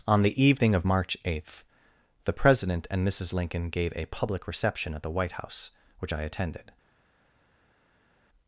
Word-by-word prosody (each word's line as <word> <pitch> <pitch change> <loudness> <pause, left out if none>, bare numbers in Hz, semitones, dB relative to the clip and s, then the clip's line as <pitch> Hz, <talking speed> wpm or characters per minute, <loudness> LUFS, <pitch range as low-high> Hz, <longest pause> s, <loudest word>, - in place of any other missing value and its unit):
On 105 -1 +5
the 105 +6 +2
evening 130 -5 +6
of 95 -1 +1
March 95 0 +1
eighth 80 -4 -6 0.6
the - - -1
President 95 - +3
and 95 -1 -1
Missus 95 -2 +4
Lincoln 85 -1 -4
gave 85 0 -2
a 80 - -4
public - - -5
reception 80 - -1
at 75 - -11
the 80 - -6
White 90 +1 -2
House, - - -3 0.3
which - - -6
I 75 - -4
attended. 80 +2 -7
90 Hz, 155 wpm, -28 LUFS, 85-100 Hz, 0.6 s, evening